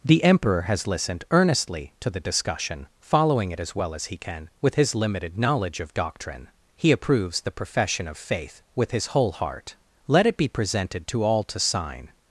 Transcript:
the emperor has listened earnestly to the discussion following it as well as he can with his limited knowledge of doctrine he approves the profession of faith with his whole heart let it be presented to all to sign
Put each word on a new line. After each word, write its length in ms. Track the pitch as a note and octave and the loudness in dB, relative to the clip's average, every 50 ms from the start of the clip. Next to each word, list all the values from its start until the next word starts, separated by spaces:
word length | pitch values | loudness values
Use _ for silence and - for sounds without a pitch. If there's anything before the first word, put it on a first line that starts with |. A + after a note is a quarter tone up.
| - | 8
the 200 | C#3 D#3+ D#3+ - | 6 6 8 8
emperor 400 | F3 F#3+ F3+ - A2+ F#2 E2+ F2 | 6 6 6 6 2 2 2 2
has 240 | A2 G#2+ F2+ - | 0 -2 -2 0
listened 380 | G#2 F#2 D#2+ - - F2+ F2 - _ | -2 -2 -2 -2 -4 -6 -8 -2 _
earnestly 640 | E3 F3 F#3 F3+ C3+ - - - F2+ D#2 C#2+ - _ _ | 4 4 6 6 2 0 -2 -4 -8 -10 -10 -12 _ _
to 100 | - B2 | -6 -4
the 100 | F2+ F#2 | -4 -4
discussion 680 | - - - - - - E2 - - - E2 C#2+ C#2 _ _ _ | -4 -2 -2 -2 -2 -2 -6 -4 -6 -8 -8 -10 -12 _ _ _
following 520 | _ - - D3+ D#3+ D#3 C#3+ A#2+ G2+ F2+ | _ 2 2 4 4 4 2 2 0 -2
it 80 | E2 F2+ | -4 -6
as 160 | E2+ - - | -8 -6 -4
well 180 | G2+ F#2+ E2 D#2+ | -4 -4 -4 -4
as 120 | D#2 - | -8 -8
he 120 | - - | -10 -10
can 320 | - - - E2+ D#2 D#2 - _ _ | -10 -10 -10 -10 -10 -12 -16 _ _
with 160 | - C3+ - | 0 0 2
his 200 | - D3 - - | 2 0 2 2
limited 420 | A2 A2 G#2+ G2+ F2+ F2 E2+ E2+ | 0 0 0 -2 -2 -6 -6 -4
knowledge 420 | G2+ A#2+ C3+ D3 B2 G2+ F2 D#2 - | -2 0 0 0 0 -2 -4 -6 -8
of 140 | E2+ D#2 _ | -10 -6 _
doctrine 560 | - E2+ D#2+ - - - E2 C#2+ B1+ B1+ - _ _ _ _ _ | -4 -4 -4 -6 -10 -12 -12 -12 -14 -16 -20 _ _ _ _ _
he 160 | _ - E3 | _ 4 4
approves 500 | C3+ - - - C#3+ A2+ F#2+ F2 - - | 4 4 4 2 2 2 2 -2 -6 -6
the 100 | _ G2 | _ -6
profession 560 | - - - - - B2+ G#2+ - - - F2+ | -8 -8 -12 -2 0 0 0 0 -2 -6 -6
of 100 | D#2+ D2+ | -10 -10
faith 460 | - - - A#2+ F2 D#2 - - - _ _ _ | -14 -6 -6 -6 -6 -6 -12 -18 -20 _ _ _
with 160 | B2+ A#2 - | -2 -2 0
his 160 | - A2 - | 0 -4 -4
whole 260 | - - D3 B2+ G2 D#2+ | 0 2 2 2 2 0
heart 420 | - G2 D2 C2+ - _ - - _ _ _ _ _ _ | -4 -6 -6 -6 -10 _ -18 -20 _ _ _ _ _ _
let 180 | - C3+ E3+ G#3 | 2 4 4 4
it 120 | A#3 G3+ | 4 2
be 100 | - D#3 | 0 -2
presented 580 | B2+ - - A2 F#2+ - G#2 F#2+ - - F#2 D#2+ | -2 0 -2 -2 0 0 -2 -2 -4 -6 -10 -8
to 160 | - - A#2 G#2+ | -4 -2 0 2
all 200 | G#2+ A2+ A2 G2+ | 2 2 0 0
to 160 | - - F#2 | -4 -4 -2
sign 520 | - - - G2 E2 D2 C2 B1+ B1+ - _ _ _ _ | -2 0 0 -2 -4 -4 -10 -12 -16 -18 _ _ _ _